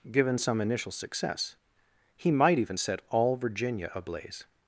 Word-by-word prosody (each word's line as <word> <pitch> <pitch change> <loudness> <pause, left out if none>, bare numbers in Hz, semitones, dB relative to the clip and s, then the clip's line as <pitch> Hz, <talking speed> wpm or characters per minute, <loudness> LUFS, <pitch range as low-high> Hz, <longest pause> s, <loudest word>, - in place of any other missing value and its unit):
Given 130 -2 +3
some 120 -2 +1
initial 115 +2 -2
success, - - -4 0.6
he 175 - +1
might 145 +3 +6
even 95 -5 -1
set 95 - -1
all 120 +3 +4
Virginia 120 -5 -3
ablaze. - - -9
120 Hz, 140 wpm, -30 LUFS, 110-130 Hz, 0.6 s, might